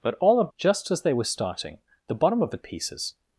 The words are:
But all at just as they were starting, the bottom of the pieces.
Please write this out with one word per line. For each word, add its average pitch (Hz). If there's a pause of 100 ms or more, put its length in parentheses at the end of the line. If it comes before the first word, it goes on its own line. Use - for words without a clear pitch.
But 113
all 226
at 175
just -
as 180
they 160
were 120
starting, 87 (300)
the 127
bottom 190
of 151
the -
pieces. - (220)